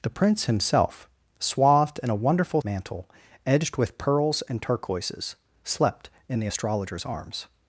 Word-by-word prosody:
The - - -1
Prince 210 +2 +2
himself, 110 -6 +2 0.3
swathed 145 +2 +4
in 125 - -3
a 110 - +1
wonderful 155 - +2
mantle 100 -2 -7 0.4
edged 145 +4 +2
with 120 -4 -1
pearls 145 +2 +2
and 120 -4 -4
turquoises, 110 -6 -4 0.3
slept - - 0 0.2
in 120 -3 -2
the 105 - -3
Astrologer's 100 -4 -3
arms. - - -8
130 Hz, 140 wpm, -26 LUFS, 105-150 Hz, 0.4 s, swathed